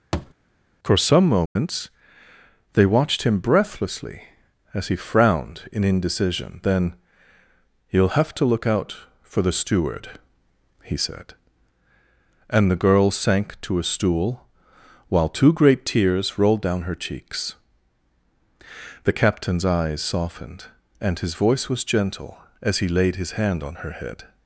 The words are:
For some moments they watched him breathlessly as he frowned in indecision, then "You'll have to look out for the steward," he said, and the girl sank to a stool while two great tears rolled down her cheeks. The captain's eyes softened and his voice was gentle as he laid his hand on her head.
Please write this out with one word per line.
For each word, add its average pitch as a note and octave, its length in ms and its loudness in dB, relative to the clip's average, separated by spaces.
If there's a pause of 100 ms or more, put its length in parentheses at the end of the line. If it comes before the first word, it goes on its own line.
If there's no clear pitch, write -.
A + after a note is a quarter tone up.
(840)
For G2+ 140 4
some F3 300 4
moments G#2+ 600 -2 (840)
they G2+ 140 6
watched A#2+ 360 0
him G#2+ 160 2
breathlessly - 840 -2 (500)
as G2+ 140 -4
he G2+ 80 0
frowned F2 760 0
in G#2+ 120 -2
indecision, F2+ 800 -2
then F#2 320 0 (960)
"You'll F#2+ 280 2
have D#3 160 -2
to D3+ 100 0
look A#2 200 0
out A2 300 -2 (260)
for - 200 -4
the F2+ 100 2
steward," D2+ 680 -2 (640)
he - 160 -6
said, - 360 -10 (1160)
and G#2 220 4
the F2+ 120 0
girl G2 280 4
sank - 500 -2
to F#2 180 -2
a E2 40 -2
stool F#2 640 -2 (600)
while E2 200 2
two D3+ 240 4
great C#3+ 320 4
tears F#2+ 540 0
rolled G#2 220 4
down F2+ 220 -4
her F2 120 -6
cheeks. - 600 -12 (1500)
The - 100 2
captain's F#2+ 520 0
eyes E2 360 0
softened - 640 -6 (340)
and F#2 200 -2
his E2+ 160 -6
voice A#2+ 340 0
was - 240 -4
gentle G2 440 -4 (240)
as - 180 -2
he F#2+ 80 0
laid F2+ 300 0
his F#2 140 -8
hand G2 300 -2
on D2 140 -10
her - 160 -12
head. - 400 -14 (140)